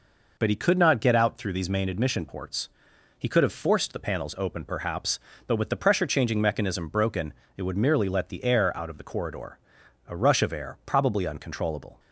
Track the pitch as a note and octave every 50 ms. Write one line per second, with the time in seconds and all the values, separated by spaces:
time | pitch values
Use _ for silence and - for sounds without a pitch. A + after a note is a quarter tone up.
0 | _ _ _ _ _ _ _ _ A#2 G#2 G#2 - - - F3+ F3+ F3+ E3 D3 A2+
1 | - B2+ A#2 A#2 A#2 A2+ - - - G#2 F2 F#2 F#2 F2 G2 G2 F#2+ F#2+ F2+ F#2+
2 | A#2+ B2+ - G#2 D#2+ - - - C#2 - - - - - _ _ _ _ _ _
3 | _ _ _ _ - A#2 - E3+ D3 G#2+ - - - D#3+ G#3 G3 - - - -
4 | - - G2 F2 D2+ D2+ - - G2 F2+ - E2 D2 - F#2 D#2+ - F2 D#2+ D#2+
5 | - - - - _ - - - - - A#2 G#2+ G#2+ - A2+ - - - G3+ -
6 | F#3 C3+ - C#3+ B2+ A2 A2+ G#2+ G#2+ G#2 - - G#2 F#2+ F2 F#2+ E2+ D#2 - G#2+
7 | G#2+ A2 - F#2+ D#2 D2+ - _ _ _ _ - F#2 F#2 F2+ G2 A2+ C#3+ D#3 B2+
8 | G#2 F#2+ F#2 F#2+ F2 - A2 - - B2 B2 A2+ G2 F2+ - - E2 D#2+ D2+ D2
9 | C#2+ - - G#2 F2 D#2+ C#2 C2+ A#1 - - _ _ _ _ - - - _ _
10 | _ - F2+ F2 G#2+ C#3+ C3+ - - F2 D#2+ D2+ C#2 C2 - _ _ - - C#3
11 | C#3+ C3 G2+ G#2 F2+ D#2+ D2+ C#2+ - D#2 D2+ - - E2 D#2 D2 - - - _
12 | _ _